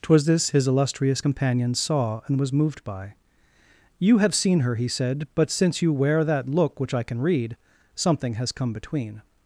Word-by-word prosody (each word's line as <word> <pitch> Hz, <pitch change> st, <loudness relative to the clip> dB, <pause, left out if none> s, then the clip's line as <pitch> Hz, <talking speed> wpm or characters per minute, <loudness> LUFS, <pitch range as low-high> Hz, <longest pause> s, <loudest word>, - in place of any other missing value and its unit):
'Twas 155 Hz, -3 st, +5 dB
this 165 Hz, 0 st, +3 dB
his 140 Hz, -2 st, +2 dB
illustrious 135 Hz, 0 st, +1 dB
companion 125 Hz, -3 st, -1 dB
saw 125 Hz, -6 st, -1 dB
and 140 Hz, -2 st, 0 dB
was 140 Hz, -1 st, -2 dB
moved 150 Hz, 0 st, -1 dB
by. 100 Hz, 0 st, -11 dB, 0.8 s
"You 225 Hz, +6 st, +5 dB
have 210 Hz, 0 st, +2 dB
seen 185 Hz, -4 st, +3 dB
her," 125 Hz, -3 st, -1 dB
he 120 Hz, +2 st, -3 dB
said, 135 Hz, +5 st, -3 dB
"but 160 Hz, -2 st, +2 dB
since 180 Hz, -6 st, +1 dB
you 170 Hz, -2 st, +2 dB
wear 150 Hz, +3 st, +2 dB
that 150 Hz, -5 st, -1 dB
look 150 Hz, 0 st, 0 dB
which 135 Hz, -1 st, -5 dB
I 120 Hz, -2 st, -1 dB
can 120 Hz, 0 st, -8 dB
read 125 Hz, -7 st, -1 dB, 0.4 s
something 135 Hz, -, -1 dB
has 125 Hz, +2 st, -3 dB
come 120 Hz, -4 st, -5 dB
between. 110 Hz, -3 st, -8 dB
135 Hz, 190 wpm, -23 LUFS, 125-155 Hz, 0.8 s, Twas